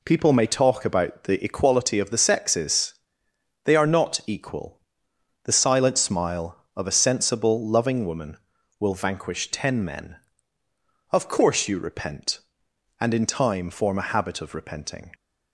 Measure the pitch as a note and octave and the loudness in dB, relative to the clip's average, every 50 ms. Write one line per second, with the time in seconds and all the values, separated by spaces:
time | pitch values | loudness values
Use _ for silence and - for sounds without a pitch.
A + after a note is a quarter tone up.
0 | _ - D#3+ D#3+ - D#3 C3+ B2 A2 G#2+ - - C#3 C3 B2+ - - G#2+ F2 F#2 | _ 2 0 4 6 6 6 6 4 2 2 4 4 4 4 2 -4 0 2 2
1 | E2+ - - - - - F#2+ F#2 F2+ - - - - C3+ B2+ B2 A#2+ - A#2+ G2+ | 0 0 -4 -10 -2 -2 -2 0 -2 -6 -2 2 2 4 4 2 0 0 0 0
2 | G2 - A#2+ A2 - - - - - - - F2 D#2 - - - - - _ _ | -2 -2 0 0 2 2 2 0 0 -4 -4 -4 -2 -2 -2 -2 -2 -4 _ _
3 | _ _ _ _ _ _ _ _ _ _ _ _ _ - D3+ D#3 D3+ D3+ E3 E3 | _ _ _ _ _ _ _ _ _ _ _ _ _ 2 4 4 4 4 4 2
4 | D3+ - - - - - G#2 F2+ - - - D2 D2 E2 _ _ _ _ _ _ | 2 0 -4 -8 -6 -6 -8 -8 -8 -10 -10 -10 -10 -12 _ _ _ _ _ _
5 | _ _ _ _ _ _ _ _ _ - A2+ - - C#3 C3 C3 C3 C3 B2+ - | _ _ _ _ _ _ _ _ _ -2 0 2 4 4 4 4 4 2 2 0
6 | - - G2+ F2 F2 E2+ F2 F2 E2+ E2+ - _ _ _ _ - F#2+ F#2+ - - | 0 0 0 -2 -2 -2 -4 -4 -6 -8 -10 _ _ _ _ -8 -4 0 0 2
7 | - C3 B2+ B2 - - B2 A2 A2+ A2+ A2 A2+ A#2 G#2+ G#2+ A#2 A#2+ C3 C3 B2+ | 2 2 2 0 0 -2 -2 0 2 0 0 0 -2 2 2 2 2 2 -2 -2
8 | A2 F2 D#2+ E2 D#2 D2+ E2+ _ _ _ _ _ _ _ _ _ G#2 G2+ F#2+ F#2 | -2 -4 -6 -6 -10 -12 -14 _ _ _ _ _ _ _ _ _ -2 -2 -2 0
9 | - F#2+ G2 F#2 - - F2 - - - - - - C#3 B2+ A#2 G2 E2 C#2 - | -2 -4 -4 -4 -8 -8 -6 -8 -6 -8 -6 -4 -2 -2 0 0 -2 -4 -6 -10
10 | - E2 E2 - _ _ _ _ _ _ _ _ _ _ _ _ _ _ _ _ | -12 -14 -20 -20 _ _ _ _ _ _ _ _ _ _ _ _ _ _ _ _
11 | _ _ - F#3 - - - - B3+ D#3 - - - - G2 F2+ E2+ D#2+ _ - | _ _ 0 0 0 0 2 4 4 4 4 2 -2 -2 -4 -4 -4 -8 _ -6
12 | - D#2 D2 - - - - - _ _ _ _ _ _ _ _ _ _ _ _ | -8 -8 -8 -6 -6 -6 -6 -6 _ _ _ _ _ _ _ _ _ _ _ _
13 | A#2 A#2 A2+ A#2 A2+ - - - C#3 A#2 G2+ F#2 F2+ F2 - - A2 G2+ F#2+ G2 | -2 0 0 0 0 -2 0 0 0 2 2 -2 -4 -8 -4 -2 -2 0 0 -2
14 | F#2 - - G#2+ F#2+ F#2 E2+ - D#2+ D2+ - D#2 - - E2 D2+ D2 - - - | -4 0 -2 -2 -2 -2 -8 -10 -10 -10 -10 -12 -10 -10 -12 -10 -10 -12 -14 -14
15 | - F2 - _ _ _ _ _ _ _ | -16 -18 -20 _ _ _ _ _ _ _